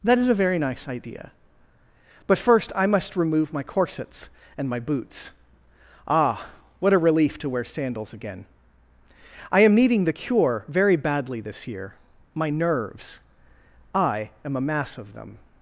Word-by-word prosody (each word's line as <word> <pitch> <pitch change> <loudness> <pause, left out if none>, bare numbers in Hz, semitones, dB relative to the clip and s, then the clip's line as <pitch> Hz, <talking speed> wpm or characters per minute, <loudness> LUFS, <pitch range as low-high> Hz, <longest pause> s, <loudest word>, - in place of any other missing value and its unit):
"That 245 +3 +5
is 250 0 +2
a - - +6
very 185 -4 +2
nice 145 -2 -4
idea. 125 -3 -11 1.0
But 195 -2 +4
first 235 -2 +4
I 190 0 +2
must 200 -1 +1
remove 155 -3 0
my 145 -2 -4
corsets - - -4 0.3
and 140 -2 -4
my 120 0 -3
boots. 130 0 -5 0.8
Ah, - - +1 0.3
what 195 +1 +3
a - - +8
relief 160 -3 +3
to 145 - -5
wear 125 -2 -3
sandals 120 -7 -6
again. - - -12 1.1
I 190 - +6
am 215 -1 +8
needing 235 -5 +5
the 160 - +1
'cure' 150 - 0
very 190 +4 +4
badly 140 -6 -3
this 105 +2 -11
year. 95 -4 -10 0.4
My 160 -1 -2
nerves! 155 - -3 0.7
I 105 0 0
am 140 -2 -4
a 130 - -3
mass 145 -1 -3
of 100 -1 -15
them. - - -17
155 Hz, 160 wpm, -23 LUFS, 125-190 Hz, 1.1 s, a